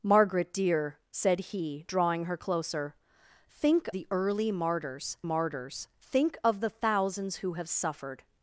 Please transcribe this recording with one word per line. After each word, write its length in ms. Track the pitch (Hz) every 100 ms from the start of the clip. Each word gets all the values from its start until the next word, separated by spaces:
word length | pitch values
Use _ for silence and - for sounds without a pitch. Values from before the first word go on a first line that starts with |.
"Margaret, 500 | 202 208 202 185 175
dear!" 440 | 190 190 160 147 143 _
said 280 | - 190 180
he, 440 | - 196 160 143 160
drawing 380 | 185 175 170
her 120 | 170 175
closer, 580 | - 170 156 156 147 - _ _ _ - _
"think 380 | - 294 330 -
the 140 | 190 -
early 400 | 185 196 202 220
martyrs 680 | 190 165 170 151 135 - -
martyrs; 680 | 170 160 165 143 127 - - _
think 360 | - 262 311 -
of 160 | 226 202
the 100 | 214
thousands 680 | - 220 208 190 190 196 -
who 180 | 185
have 160 | 170 165
suffered." 540 | - 165 147 135 131 _ _